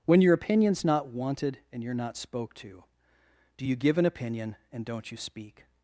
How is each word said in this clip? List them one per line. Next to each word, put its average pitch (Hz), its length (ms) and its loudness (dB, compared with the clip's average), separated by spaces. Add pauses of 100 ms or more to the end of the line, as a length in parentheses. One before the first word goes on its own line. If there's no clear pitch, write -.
When 175 160 8
your 185 120 8
opinion's 208 500 2
not 151 240 0
wanted 131 520 -6 (120)
and 120 120 -10
you're 120 100 -6
not 120 240 -6
spoke - 380 -10
to, 92 300 -20 (680)
do 131 120 -8
you 131 100 0
give 147 220 2
an 175 80 4
opinion 113 500 -4 (160)
and 113 140 -10
don't 113 260 -8
you 117 60 -14
speak. - 480 -16 (180)